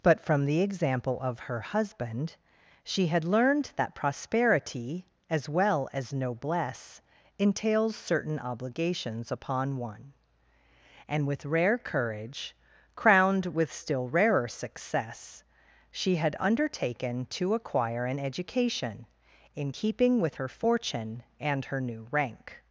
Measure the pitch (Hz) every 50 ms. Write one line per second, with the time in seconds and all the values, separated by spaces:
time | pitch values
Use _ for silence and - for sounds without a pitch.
0 | - 175 160 - - - 156 143 143 143 151 165 190 202 196 170 170 139 131 123
1 | - 131 127 - 131 131 120 - - - 127 113 104 - - 214 220 196 - -
2 | 123 117 113 120 151 170 - _ _ _ _ _ _ - - _ _ - - 190
3 | 185 160 165 170 156 170 196 220 240 262 285 294 269 - - - 127 - - -
4 | - 143 143 - - - - 226 240 240 190 143 - - - 127 117 123 156 180
5 | - _ _ _ _ _ 165 151 123 151 147 170 196 214 180 147 135 - - 135
6 | 131 - 143 135 131 123 120 117 - 143 170 175 147 123 123 - - - - -
7 | _ _ _ _ _ _ _ - 196 208 196 - - 220 214 220 220 226 214 -
8 | - - 175 151 - 151 156 147 - 123 123 120 127 131 120 - 165 175 180 -
9 | - 123 110 117 117 - 135 - - - 135 131 131 139 139 127 120 113 107 110
10 | 135 139 - _ _ _ _ _ _ _ _ _ _ _ _ _ _ - - -
11 | - - 147 156 143 139 143 - - 143 156 165 170 196 233 240 - - - 143
12 | 120 113 107 107 110 120 139 - - - - _ _ _ - - _ _ _ -
13 | - 226 202 185 190 190 196 190 180 180 - 160 165 - - - - - 143 131
14 | 127 123 135 170 202 226 202 139 120 117 - - - 117 _ - - - - 143
15 | 113 117 113 - - - - - _ _ _ _ _ _ _ _ _ _ - -
16 | - 196 185 156 156 156 - - - 196 226 254 302 294 - - 156 123 120 -
17 | 131 123 120 123 127 - - - 180 185 214 233 - - - 135 120 113 117 120
18 | 123 127 131 143 139 139 131 - 175 - - 254 247 240 - - - 117 101 107
19 | 117 _ _ _ _ _ - - - - _ 151 143 139 131 - - 220 220 -
20 | 247 247 247 233 180 156 - - 135 127 - - - 233 233 226 - - - 120
21 | 113 110 110 120 - _ _ _ - 151 143 135 131 - 143 135 131 120 113 113
22 | 113 113 147 147 143 120 - - - - - - _ _